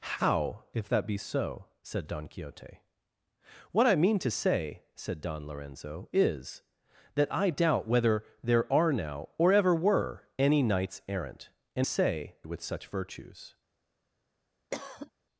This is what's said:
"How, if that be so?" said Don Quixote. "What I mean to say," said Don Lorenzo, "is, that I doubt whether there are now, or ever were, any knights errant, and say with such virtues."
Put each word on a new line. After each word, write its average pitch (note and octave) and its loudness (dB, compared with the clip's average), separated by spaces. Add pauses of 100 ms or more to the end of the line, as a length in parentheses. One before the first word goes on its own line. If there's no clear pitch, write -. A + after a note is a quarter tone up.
"How, F#2 0 (100)
if A2+ -4
that A2 2
be G#2 -2
so?" F#2+ -4 (160)
said E2 -6
Don D2+ -6
Quixote. - -12 (880)
"What A3+ 4
I A#3+ 6
mean F#3+ 4
to B2 0
say," F2 -2 (140)
said E2+ -6
Don D#2 -4
Lorenzo, D2 -10
"is, F2+ -2 (500)
that C#3+ 0
I E3+ 0
doubt D3+ 2
whether A2+ 2 (160)
there A#2 2
are D#3 4
now, D2+ -4 (100)
or F3 6
ever F#3 6
were, D#3+ 0 (100)
any C#3+ 4
knights F#2+ 0
errant, D#2+ -6 (260)
and C3 2
say F#2 -2 (100)
with E2 -6
such - -6
virtues." - -8 (1800)